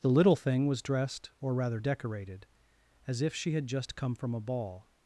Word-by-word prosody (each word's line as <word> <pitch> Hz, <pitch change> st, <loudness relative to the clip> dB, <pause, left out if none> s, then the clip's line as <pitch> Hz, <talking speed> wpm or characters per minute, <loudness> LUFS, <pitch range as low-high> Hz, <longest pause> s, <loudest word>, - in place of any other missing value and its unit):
The 135 Hz, -, +4 dB
little 170 Hz, +7 st, +9 dB
thing 135 Hz, -2 st, +2 dB
was 135 Hz, -5 st, +1 dB
dressed, 135 Hz, -1 st, -2 dB
or 130 Hz, -2 st, -1 dB
rather 125 Hz, -2 st, 0 dB
decorated, 105 Hz, -6 st, -4 dB, 0.6 s
as 130 Hz, +1 st, -2 dB
if 155 Hz, -, +1 dB
she 170 Hz, -3 st, -2 dB
had 155 Hz, -3 st, 0 dB
just 130 Hz, 0 st, -4 dB
come 125 Hz, -3 st, -2 dB
from 120 Hz, 0 st, -4 dB
a 115 Hz, -, -4 dB
ball. 105 Hz, -6 st, -5 dB
130 Hz, 200 wpm, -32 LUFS, 115-140 Hz, 0.6 s, little